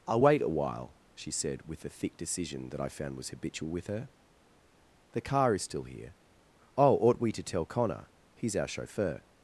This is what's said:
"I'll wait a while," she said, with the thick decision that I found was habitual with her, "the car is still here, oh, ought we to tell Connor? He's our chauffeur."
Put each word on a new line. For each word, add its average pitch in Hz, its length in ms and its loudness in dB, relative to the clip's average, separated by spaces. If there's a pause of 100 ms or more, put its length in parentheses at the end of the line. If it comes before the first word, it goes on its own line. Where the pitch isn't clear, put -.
"I'll 113 140 4
wait 143 240 6
a 57 60 2
while," 64 520 -2 (140)
she - 160 -10
said, 69 320 -4
with 80 180 -10
the - 80 -10
thick - 280 -6
decision 71 540 -6
that 69 100 -8
I 69 80 -2
found 69 280 -6
was 64 140 -10
habitual 78 400 -8
with 85 160 -4
her, 110 240 -6 (1000)
"the 117 80 -2
car 135 340 4
is 90 80 0
still 69 220 -6
here, 60 320 -14 (600)
oh, 131 200 8
ought 113 240 6
we 113 120 2
to 90 100 -8
tell 85 220 -2
Connor? 104 440 -2 (260)
He's 101 220 -4
our 73 100 0
chauffeur." 73 580 -4 (180)